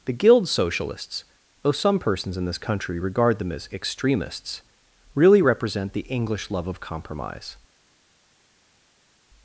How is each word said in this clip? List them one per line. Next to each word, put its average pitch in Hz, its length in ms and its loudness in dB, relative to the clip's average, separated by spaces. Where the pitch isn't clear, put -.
The 131 80 -4
Guild 202 360 6
Socialists, - 760 -4
though 143 100 2
some 202 280 2
persons 98 360 -2
in 92 100 -2
this 87 120 -4
country 98 400 -4
regard 101 400 2
them 90 140 -6
as 71 200 -10
extremists, - 920 -4
really 185 300 8
represent 107 500 0
the - 160 -6
English 113 420 -4
love 90 180 -2
of 90 120 -6
compromise. - 800 -10